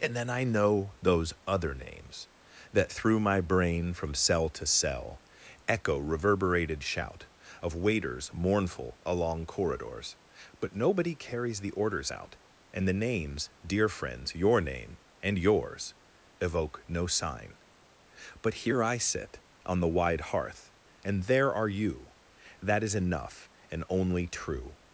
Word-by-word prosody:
And 120 Hz, -, 0 dB
then 120 Hz, 0 st, -2 dB
I 125 Hz, +1 st, 0 dB
know 105 Hz, -4 st, +3 dB
those 85 Hz, -2 st, +3 dB
other 90 Hz, -7 st, 0 dB
names 65 Hz, -1 st, -13 dB, 0.4 s
That -, -, +3 dB
through 110 Hz, 0 st, +3 dB
my 100 Hz, -2 st, +4 dB
brain 90 Hz, -1 st, +2 dB
from 90 Hz, -5 st, -6 dB
cell 80 Hz, +3 st, +5 dB
to -, -, -9 dB
cell -, -, +2 dB, 0.4 s
Echo -, -, +2 dB
reverberated 85 Hz, -1 st, +2 dB
shout -, -, -4 dB, 0.4 s
Of 85 Hz, -1 st, -3 dB
waiters 95 Hz, -, 0 dB
mournful 95 Hz, +1 st, -1 dB
along 80 Hz, -2 st, -1 dB
corridors: -, -, -4 dB, 0.4 s
But 95 Hz, -, -5 dB
nobody 170 Hz, -, +2 dB
carries 120 Hz, -5 st, -4 dB
the 100 Hz, 0 st, -5 dB
orders 105 Hz, -2 st, -1 dB
out, -, -, -11 dB, 0.4 s
And 95 Hz, -, -1 dB
the 95 Hz, +3 st, +1 dB
names 80 Hz, -, -2 dB, 0.2 s
(dear 105 Hz, +2 st, +3 dB
friends, 60 Hz, -9 st, -6 dB
your -, -, +5 dB
name 65 Hz, -2 st, -7 dB, 0.2 s
and 100 Hz, 0 st, +1 dB
yours) 105 Hz, +5 st, +1 dB, 0.5 s
Evoke 80 Hz, -3 st, -2 dB
no 85 Hz, +2 st, -2 dB
sign. 85 Hz, -, -1 dB, 0.9 s
But 110 Hz, +1 st, -2 dB
here 120 Hz, 0 st, +3 dB
I 120 Hz, +2 st, +1 dB
sit -, -, 0 dB, 0.2 s
On 90 Hz, -1 st, 0 dB
the 85 Hz, -1 st, +2 dB
wide 85 Hz, -3 st, +3 dB
hearth, -, -, -4 dB, 0.3 s
and 100 Hz, -2 st, -1 dB
there 135 Hz, +4 st, +5 dB
are 110 Hz, 0 st, +1 dB
you: 105 Hz, +1 st, -3 dB, 0.5 s
That 105 Hz, +2 st, +2 dB
is 110 Hz, -1 st, 0 dB
enough 90 Hz, -8 st, -3 dB, 0.2 s
and 85 Hz, +1 st, -5 dB
only 90 Hz, -1 st, +1 dB
true. 85 Hz, -, -7 dB
95 Hz, 140 wpm, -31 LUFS, 85-105 Hz, 0.9 s, cell